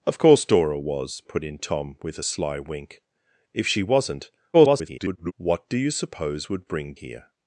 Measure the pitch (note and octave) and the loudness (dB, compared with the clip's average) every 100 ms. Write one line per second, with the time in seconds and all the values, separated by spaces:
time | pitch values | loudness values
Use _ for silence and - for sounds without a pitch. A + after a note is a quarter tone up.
0 | - - D#3+ C3+ - G2 D#2 D2 D2 C#2+ | -4 4 8 8 6 2 2 -2 -4 -6
1 | C2 - - E2 D#2 D2+ - D#2 C#2+ C#2 | -6 -10 -10 -8 -8 -10 -6 -6 -6 -10
2 | E2 D#2 D2 - D2+ C#2+ D2 D2+ C#2+ - | -12 -8 -8 -6 -6 -6 -10 -12 -12 -20
3 | _ _ _ _ _ A#2 G#2+ G#2+ F#2+ C3+ | _ _ _ _ _ -6 -4 -2 2 0
4 | - C#2 - _ _ E3+ C#3+ C#3+ E2 - | 0 -10 -12 _ _ 6 8 6 -2 -6
5 | F#2 F#2 E2+ - E2+ E2+ _ B2 C#3 - | -6 -4 -10 -6 -2 -2 _ -4 -4 -4
6 | - - D#2 D2+ - G2 _ D#2+ D2 C#2+ | -8 -6 -6 -6 -6 -8 _ -8 -8 -14
7 | B1+ A#1 _ _ | -14 -16 _ _